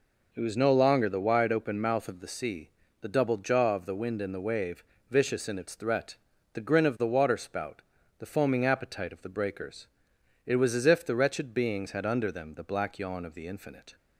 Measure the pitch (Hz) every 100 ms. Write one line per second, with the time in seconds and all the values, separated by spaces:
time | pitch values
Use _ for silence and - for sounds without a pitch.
0 | _ _ _ - 117 104 139 131 131 139
1 | 107 95 101 117 113 113 - 104 113 113
2 | - 90 92 - 123 87 76 _ _ _
3 | 107 120 117 110 98 127 120 101 90 95
4 | 117 110 98 92 101 113 90 85 _ _
5 | _ 131 135 107 - 98 87 - 110 110
6 | - - _ _ _ - 107 160 156 117
7 | 117 127 135 107 - 90 76 - _ _
8 | _ _ 110 156 143 127 127 131 - -
9 | 87 - - 95 101 - 73 - - _
10 | _ _ _ _ - 123 127 120 135 165
11 | - 117 135 - 143 113 120 101 95 101
12 | 101 123 107 87 78 78 82 98 101 -
13 | 95 92 85 85 82 98 90 76 - -
14 | _